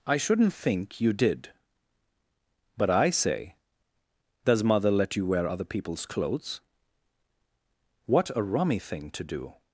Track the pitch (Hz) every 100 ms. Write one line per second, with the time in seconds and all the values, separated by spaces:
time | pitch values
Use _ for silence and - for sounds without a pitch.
0 | - 143 - 220 220 - - 92 98 -
1 | 113 104 117 67 - _ _ _ _ _
2 | _ _ _ _ _ _ _ - 98 92
3 | 156 175 - 58 87 _ _ _ _ _
4 | _ _ _ _ - 113 110 107 104 101
5 | 98 104 92 90 87 90 92 104 85 85
6 | - - 80 143 - - _ _ _ _
7 | _ _ _ _ _ _ _ _ _ _
8 | - 139 185 113 101 113 180 104 - 80
9 | 73 - 78 73 64 - _